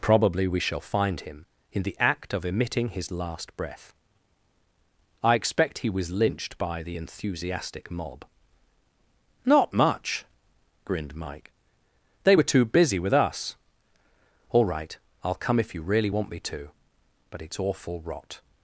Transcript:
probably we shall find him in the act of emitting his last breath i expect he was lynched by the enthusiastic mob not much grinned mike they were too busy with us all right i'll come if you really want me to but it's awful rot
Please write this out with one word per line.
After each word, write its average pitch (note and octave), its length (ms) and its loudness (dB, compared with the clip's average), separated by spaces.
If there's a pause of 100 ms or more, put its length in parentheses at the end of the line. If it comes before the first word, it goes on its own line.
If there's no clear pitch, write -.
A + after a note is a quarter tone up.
probably G2 460 4
we F2+ 120 0
shall - 220 -4
find G2 400 -2
him D2+ 240 -16 (260)
in G2 120 -4
the F#2 160 -6
act C3 340 0
of F2+ 100 -4
emitting A#2 460 0
his F#2 220 -8
last F2 440 -8
breath - 380 -10 (1300)
i A#2 120 6
expect - 440 -2
he A#2 100 -2
was F#2 200 -2
lynched F#2+ 480 0
by E2+ 240 -4
the E2+ 160 -8
enthusiastic F2 960 -8
mob D2 320 -10 (1200)
not C4+ 300 4
much A#2 500 0 (640)
grinned D#2 280 -4
mike D2+ 380 -12 (720)
they G3 120 8
were D3+ 180 4
too B2+ 120 8
busy A#2+ 340 4
with F#2+ 140 0
us A#2 440 0 (920)
all A#2 140 6
right D#2 320 -6 (260)
i'll F#2 120 0
come A#2+ 240 0
if - 140 -4
you E2 80 -8
really G2+ 300 0
want G2+ 200 -2
me F2 120 -10
to D2 300 -10 (600)
but E2 100 -12
it's D#2+ 200 -10
awful F2+ 400 -4
rot D#2 400 -12 (220)